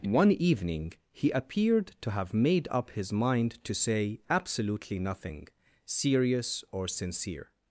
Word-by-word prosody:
One 170 - +6
evening 85 - 0 0.2
he 145 - +1
appeared 210 - +1
to 115 - -4
have 95 -3 -4
made 150 +11 +4
up 125 -1 -1
his 100 -1 -6
mind 115 +1 +1
to - - -4
say 110 0 0
absolutely 115 - -1
nothing 90 -6 -7 0.4
serious 125 -3 +1
or 95 -1 -4
sincere. 90 -1 -5
115 Hz, 130 wpm, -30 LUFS, 95-135 Hz, 0.4 s, One